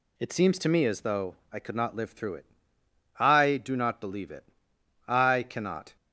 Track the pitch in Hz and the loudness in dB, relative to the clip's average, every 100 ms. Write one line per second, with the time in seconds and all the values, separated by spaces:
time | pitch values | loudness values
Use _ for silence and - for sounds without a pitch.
0 | _ _ 117 - 185 185 160 170 127 98 | _ _ -6 2 2 2 0 2 2 0
1 | 113 101 92 - _ 107 - 110 117 104 | -2 -2 -4 -10 _ -12 -6 -4 -4 -4
2 | 110 - 110 80 _ _ _ _ _ _ | -10 -8 -8 -8 _ _ _ _ _ _
3 | _ - 127 147 143 139 107 131 120 - | _ 0 4 6 4 0 -2 -2 -2 -2
4 | 101 101 82 73 _ _ _ _ _ _ | -8 -8 -10 -14 _ _ _ _ _ _
5 | - 127 131 127 123 123 101 80 - _ | -2 2 4 2 -2 -8 -6 -8 -14 _
6 | _ | _